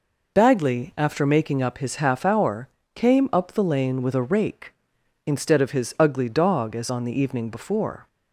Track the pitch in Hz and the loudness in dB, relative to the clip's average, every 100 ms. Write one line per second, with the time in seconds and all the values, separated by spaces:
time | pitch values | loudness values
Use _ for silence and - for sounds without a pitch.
0 | _ _ _ 190 240 240 143 123 123 - | _ _ _ 4 4 4 2 -2 -6 -4
1 | 147 - 143 151 151 139 127 - 127 - | -4 0 2 2 2 -2 -2 -4 -8 -2
2 | 147 127 185 214 151 104 139 _ _ - | 0 0 0 2 0 -4 -12 _ _ -2
3 | 240 269 277 175 185 - 190 139 131 131 | 2 4 4 0 0 -2 0 0 0 -2
4 | 127 131 123 208 185 - - _ _ _ | -2 -2 0 -2 -2 -6 -20 _ _ _
5 | _ _ - 143 - 151 135 135 117 - | _ _ -6 -4 2 2 2 -2 -4 0
6 | 156 131 123 113 180 165 110 113 117 123 | 0 2 -2 0 0 0 -4 -6 -6 -6
7 | 120 127 135 123 113 113 - 214 165 - | -4 -2 -2 -4 -8 -10 -6 -4 -4 -8
8 | _ _ _ | _ _ _